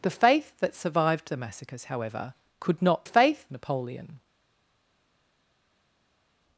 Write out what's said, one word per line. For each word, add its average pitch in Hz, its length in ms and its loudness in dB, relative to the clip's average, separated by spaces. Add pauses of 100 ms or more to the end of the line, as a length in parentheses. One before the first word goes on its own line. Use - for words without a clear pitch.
The 190 80 -2
faith 269 520 2
that 180 120 -2
survived 160 560 0
the 156 80 -6
massacres, 123 500 -12
however, 120 480 -8 (280)
could 170 200 -2
not 180 280 0
faith 277 480 2
Napoleon. 131 720 -8 (2250)